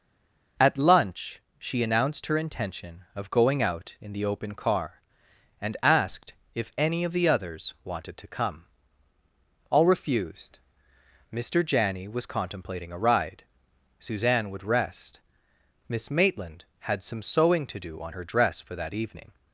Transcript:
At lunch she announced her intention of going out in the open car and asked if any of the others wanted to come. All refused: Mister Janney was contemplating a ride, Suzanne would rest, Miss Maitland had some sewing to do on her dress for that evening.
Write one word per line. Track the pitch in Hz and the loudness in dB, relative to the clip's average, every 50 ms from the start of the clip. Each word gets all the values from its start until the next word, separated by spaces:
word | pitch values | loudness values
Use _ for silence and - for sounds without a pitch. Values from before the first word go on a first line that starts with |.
| _ _ _ _ _ _ _ _ _ _ _ - | _ _ _ _ _ _ _ _ _ _ _ 4
At | 131 139 - | 4 4 4
lunch | 135 139 170 180 175 120 95 87 - - - - - _ _ _ _ | 4 6 6 6 6 6 0 -6 -10 -12 -12 -14 -16 _ _ _ _
she | - - - 123 113 | -10 -4 -2 -2 0
announced | 113 113 113 127 147 147 - - | 2 2 2 2 0 -2 -6 -4
her | - 151 | -2 -2
intention | 156 160 156 - - 113 95 - - - 87 82 90 90 _ _ | -2 -2 -4 -4 -4 -6 -6 -6 -10 -12 -12 -16 -16 -20 _ _
of | 101 98 - | -10 -8 0
going | - 120 117 131 143 139 | 4 4 4 4 4 2
out | 117 95 87 85 - - - _ | 0 0 0 -4 -8 -14 -18 _
in | - 104 | -12 -8
the | 101 101 104 | -4 -2 -2
open | 101 104 - - 104 104 | -2 -2 -2 -6 -10 -8
car | - - 117 104 95 82 80 - _ _ _ _ _ _ _ _ _ _ _ _ _ | -2 0 2 2 2 0 -4 -10 _ _ _ _ _ _ _ _ _ _ _ _ _
and | 101 107 110 - - | -6 -6 -4 2 4
asked | 135 160 147 98 90 - - - - - _ _ _ _ | 4 4 4 2 0 -4 -4 -6 -20 -20 _ _ _ _
if | 113 113 - _ | -6 -6 -6 _
any | - 147 160 170 170 175 | 0 0 0 0 0 -2
of | 170 | -2
the | 175 180 175 | 0 2 4
others | 165 139 107 98 85 80 82 - - - _ _ | 4 4 2 0 -4 -8 -6 -6 -8 -8 _ _
wanted | 95 87 90 - - 87 - | -6 -6 -6 -6 -10 -14 -14
to | - | -16
come. | - - - 120 101 80 82 - _ _ _ _ _ _ _ _ _ _ _ _ _ _ _ _ _ _ _ _ _ | -12 -4 -4 -2 -2 -4 -8 -20 _ _ _ _ _ _ _ _ _ _ _ _ _ _ _ _ _ _ _ _ _
All | 123 147 165 | 4 6 6
refused: | 175 185 - - 151 131 110 92 82 - - - - - - _ _ _ _ _ _ _ _ _ _ _ _ _ _ | 6 4 2 2 0 0 0 0 -2 -8 -14 -18 -18 -20 -20 _ _ _ _ _ _ _ _ _ _ _ _ _ _
Mister | 110 117 117 - - 170 | -6 -6 -6 0 0 0
Janney | 170 156 143 123 107 98 95 90 92 | 2 2 2 2 2 2 -2 -4 -8
was | 101 110 123 - | -6 -6 -6 -6
contemplating | - - 117 92 92 - 95 - - 92 90 85 85 | -4 -4 -4 -4 -4 -8 -12 -8 -8 -8 -8 -8 -8
a | 85 90 | -6 0
ride, | 104 117 120 101 80 80 - - _ _ _ _ _ _ _ _ _ _ _ _ | 2 4 4 4 2 -2 -8 -16 _ _ _ _ _ _ _ _ _ _ _ _
Suzanne | - - 110 101 107 120 123 117 107 101 | -8 -6 -4 0 2 2 2 2 0 -4
would | 95 98 | -8 -8
rest, | 95 101 117 123 104 85 - - - - - - _ _ _ _ _ _ _ _ _ _ _ _ _ - | -2 0 0 0 0 -2 -8 -14 -16 -16 -18 -20 _ _ _ _ _ _ _ _ _ _ _ _ _ -6
Miss | 120 113 - - | -4 -4 -4 -2
Maitland | 143 160 185 196 - 101 92 82 80 87 - _ _ _ | 2 2 2 2 2 -4 -10 -10 -12 -16 -20 _ _ _
had | - - 107 98 | -4 -4 -4 -2
some | - - 113 113 | -2 -6 -6 -2
sewing | 107 - - 160 160 170 180 165 139 | 0 2 4 6 6 6 4 2 0
to | - - 101 | -6 -8 -8
do | 87 85 78 82 | -8 -8 -8 -8
on | 82 85 | -10 -8
her | 82 92 87 | -8 -10 -10
dress | - - 117 120 98 - - | -2 2 4 4 4 2 -4
for | - - 90 | -8 -8 -6
that | 87 82 80 - | -6 -6 -4 -4
evening. | 110 113 107 - - - - _ _ _ _ | -4 -6 -6 -8 -16 -18 -18 _ _ _ _